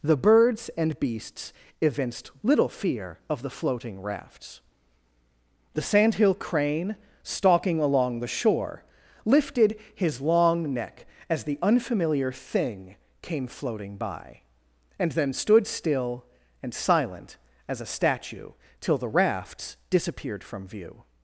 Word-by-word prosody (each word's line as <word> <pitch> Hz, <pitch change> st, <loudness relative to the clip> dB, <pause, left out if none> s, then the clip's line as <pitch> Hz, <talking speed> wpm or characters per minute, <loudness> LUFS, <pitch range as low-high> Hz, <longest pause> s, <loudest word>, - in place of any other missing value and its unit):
The 155 Hz, 0 st, +4 dB
birds 225 Hz, -, +6 dB
and 160 Hz, -3 st, -1 dB
beasts 115 Hz, -6 st, -4 dB, 0.3 s
evinced 140 Hz, -5 st, -1 dB
little 280 Hz, +7 st, +4 dB
fear 105 Hz, -, -4 dB
of 145 Hz, -5 st, -3 dB
the 140 Hz, -, -5 dB
floating 115 Hz, -8 st, -4 dB
rafts. 100 Hz, -10 st, -9 dB, 1.1 s
The -, -, -2 dB
sandhill 210 Hz, -1 st, +5 dB
crane, 160 Hz, +5 st, -2 dB, 0.3 s
stalking 175 Hz, -3 st, +3 dB
along 130 Hz, -5 st, +2 dB
the 120 Hz, -, -5 dB
shore, 220 Hz, -, 0 dB, 0.4 s
lifted 240 Hz, -4 st, +4 dB, 0.2 s
his 155 Hz, -8 st, -2 dB
long 165 Hz, -1 st, +3 dB
neck 120 Hz, -2 st, -7 dB, 0.2 s
as 165 Hz, -, -1 dB
the 145 Hz, -1 st, -4 dB
unfamiliar 185 Hz, -, +2 dB
thing 100 Hz, -7 st, -4 dB, 0.3 s
came 140 Hz, -6 st, -4 dB
floating 105 Hz, -6 st, -8 dB
by, -, -, -8 dB, 0.6 s
and 165 Hz, -, 0 dB
then 145 Hz, -5 st, 0 dB
stood 215 Hz, -, +5 dB
still 125 Hz, -5 st, -1 dB, 0.4 s
and -, -, -7 dB
silent -, -, 0 dB, 0.3 s
as -, -, -5 dB
a -, -, -9 dB
statue -, -, -2 dB, 0.3 s
till -, -, +1 dB
the -, -, -5 dB
rafts -, -, 0 dB
disappeared -, -, -1 dB
from 95 Hz, -1 st, -10 dB
view. 95 Hz, -2 st, -13 dB
150 Hz, 125 wpm, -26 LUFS, 125-195 Hz, 1.1 s, birds